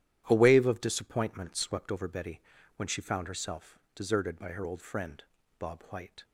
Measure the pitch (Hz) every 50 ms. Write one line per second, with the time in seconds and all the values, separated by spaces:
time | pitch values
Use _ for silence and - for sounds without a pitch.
0 | _ _ _ _ _ - 117 110 117 123 135 135 123 127 117 - - 117 - -
1 | - _ - 120 110 107 - 95 92 80 - - - - - 92 - - 104 90
2 | 95 87 - 92 87 87 78 - _ - - - - _ _ - 104 - - -
3 | - - 107 92 87 82 90 - - - 85 78 - - - _ _ _ _ -
4 | 101 92 110 101 90 87 85 85 95 90 87 98 95 82 90 87 - - - 107
5 | 90 82 78 - - _ _ _ _ _ _ _ 87 82 85 82 - - - 92
6 | 87 - _ - - _